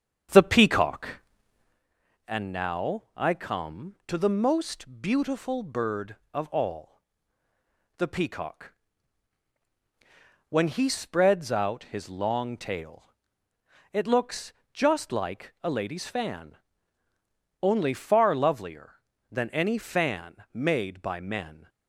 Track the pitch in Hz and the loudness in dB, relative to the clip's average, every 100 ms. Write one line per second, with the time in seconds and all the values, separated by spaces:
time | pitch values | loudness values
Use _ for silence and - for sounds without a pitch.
0 | _ _ _ 196 - - 214 - 76 - | _ _ _ 8 8 6 6 6 0 -2
1 | - - _ _ _ _ _ _ _ _ | -14 -16 _ _ _ _ _ _ _ _
2 | _ _ - 110 98 92 90 87 113 214 | _ _ -8 -6 -4 -4 -2 -2 -4 -6
3 | _ - 147 170 - 101 80 80 165 - | _ -2 -2 -2 -4 -6 -6 -10 -14 -16
4 | - 175 202 202 247 330 - - - 120 | -8 0 0 2 2 0 -2 -12 -16 -10
5 | 147 269 277 269 - 254 185 123 110 104 | -2 0 0 -6 -6 -8 -6 -4 -2 -4
6 | 101 107 _ 143 151 156 107 80 - _ | -8 -14 _ -8 -4 -2 -2 -4 -16 _
7 | _ _ _ _ _ _ _ _ _ _ | _ _ _ _ _ _ _ _ _ _
8 | 175 - 160 - 80 - - _ _ _ | -6 -2 -4 -4 -10 -10 -20 _ _ _
9 | _ _ _ _ _ _ _ _ _ _ | _ _ _ _ _ _ _ _ _ _
10 | _ _ _ _ _ 151 165 - 262 - | _ _ _ _ _ 2 2 0 -2 -2
11 | - 170 185 196 127 110 101 120 - 104 | -2 4 6 4 0 0 0 -4 -8 -10
12 | 92 92 101 120 120 120 - 90 80 76 | -8 -2 0 0 -4 -8 -6 -6 -8 -18
13 | _ _ _ _ _ _ _ _ _ 202 | _ _ _ _ _ _ _ _ _ -4
14 | 208 240 247 - - _ _ - 285 311 | 2 2 2 -12 -12 _ _ 2 2 2
15 | - 117 90 98 - _ 180 123 101 170 | 0 -2 -2 -6 -16 _ -4 -2 -4 -8
16 | - - 220 90 80 - _ _ _ _ | -6 -4 -4 -8 -14 -20 _ _ _ _
17 | _ _ _ _ _ _ 185 226 147 127 | _ _ _ _ _ _ 2 4 2 -2
18 | - 214 220 143 147 135 90 78 73 _ | 4 6 6 4 2 2 -8 -12 -20 _
19 | _ _ _ 113 117 147 185 226 - 180 | _ _ _ -4 -2 -2 0 -2 -2 0
20 | 160 92 85 85 - 113 151 147 95 92 | 0 -4 -10 -20 -14 -4 0 0 -2 -6
21 | 95 87 92 107 80 78 82 _ | -6 -6 -6 -6 -8 -16 -20 _